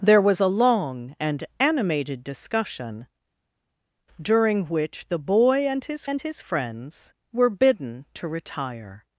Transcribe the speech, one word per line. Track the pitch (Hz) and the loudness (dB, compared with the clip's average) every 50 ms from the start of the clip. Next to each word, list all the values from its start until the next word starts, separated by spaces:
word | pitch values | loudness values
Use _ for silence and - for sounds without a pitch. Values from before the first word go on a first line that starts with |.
| 190 | 6
There | 208 214 214 | 8 6 8
was | 196 202 196 - | 6 4 4 4
a | 202 | 2
long | 185 190 208 240 254 240 208 165 135 127 123 120 123 - _ | 2 4 4 4 4 4 2 0 -4 -6 -8 -10 -12 -8 _
and | 156 151 147 139 160 - _ _ | -2 -2 -2 -2 -6 -10 _ _
animated | - 302 320 294 208 180 156 147 135 143 139 123 131 | 0 2 2 0 0 0 0 0 -2 -4 -6 -8 -8
discussion, | 139 135 - - - - 220 208 - - - 123 113 107 110 120 _ _ _ _ _ _ _ _ _ _ _ _ _ _ _ _ _ _ _ _ _ _ - | -10 -10 -10 -8 -4 -2 -4 -2 -4 -8 -8 -8 -8 -8 -10 -14 _ _ _ _ _ _ _ _ _ _ _ _ _ _ _ _ _ _ _ _ _ _ -8
during | 151 - 220 226 220 220 208 208 180 | 0 2 2 4 4 2 2 0 -2
which | 147 165 156 151 156 - - - _ | 0 0 -2 -2 -2 -6 -14 -6 _
the | 175 160 | -4 -4
boy | 143 151 196 220 240 254 262 277 285 | 0 2 4 4 6 4 4 2 0
and | 277 269 269 - | 0 -2 -2 -4
his | - 302 - - | -6 -8 -8 -6
and | 277 277 277 | -6 -6 -4
his | - 311 311 - | -6 -8 -10 -10
friends | - - 180 151 127 117 113 113 123 143 - - - - _ _ _ _ | -8 -4 -2 -2 -2 -4 -6 -10 -12 -12 -14 -16 -18 -20 _ _ _ _
were | - 233 247 247 | 0 2 2 2
bidden | 208 175 262 269 254 185 147 120 117 123 143 _ _ | 2 4 4 4 4 2 -4 -8 -8 -10 -14 _ _
to | - - | -10 -8
retire. | 160 156 165 _ - - 151 135 127 120 117 110 98 95 104 _ _ _ | -6 -6 -6 _ -8 -6 -6 -6 -6 -6 -10 -12 -14 -16 -16 _ _ _